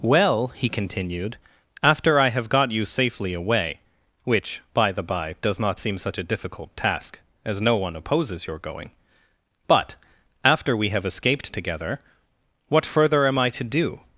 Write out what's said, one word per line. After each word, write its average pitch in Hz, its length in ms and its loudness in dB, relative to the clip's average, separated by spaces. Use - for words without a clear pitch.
"Well," 127 460 4
he - 200 -4
continued, 92 680 -4
"after 147 360 4
I 135 100 4
have 113 200 -4
got 135 220 2
you 110 140 0
safely 107 480 -2
away 87 460 -2
which, - 380 0
by 107 180 2
the 95 120 -6
by, 82 380 -6
does 107 180 0
not 104 200 -2
seem 101 200 -4
such 95 200 -6
a 92 60 -6
difficult 87 520 -8
task, - 440 -4
as 101 160 -4
no 117 160 4
one 92 180 -4
opposes 110 520 -4
your 78 120 -8
going 76 320 -12
but, 135 260 4
after 143 320 4
we 107 140 0
have 98 160 0
escaped 131 480 -2
together, 85 460 -6
what 156 160 4
further 147 420 4
am 135 100 2
I 127 140 2
to - 120 -8
do?" 120 380 -2